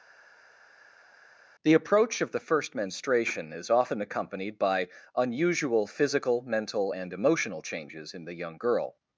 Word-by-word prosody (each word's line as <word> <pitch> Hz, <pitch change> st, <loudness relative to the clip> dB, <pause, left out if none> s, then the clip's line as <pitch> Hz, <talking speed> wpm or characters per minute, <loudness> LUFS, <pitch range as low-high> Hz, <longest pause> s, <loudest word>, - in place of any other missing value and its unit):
The 155 Hz, -, +7 dB
approach 215 Hz, +8 st, +4 dB
of -, -, -1 dB
the -, -, -3 dB
first 155 Hz, -3 st, -1 dB
menstruation 95 Hz, -3 st, -1 dB
is 85 Hz, -, -9 dB
often 120 Hz, -3 st, +3 dB
accompanied 105 Hz, +1 st, -6 dB
by 95 Hz, -2 st, +1 dB, 0.3 s
unusual 125 Hz, -3 st, +2 dB
physical, 140 Hz, -4 st, +1 dB
mental 110 Hz, -5 st, -2 dB
and 90 Hz, -1 st, -7 dB
emotional -, -, +1 dB
changes 80 Hz, -1 st, -9 dB
in 90 Hz, -4 st, -13 dB
the 85 Hz, +2 st, -10 dB
young 85 Hz, -2 st, -9 dB
girl. -, -, 0 dB
110 Hz, 130 wpm, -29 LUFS, 95-140 Hz, 0.3 s, The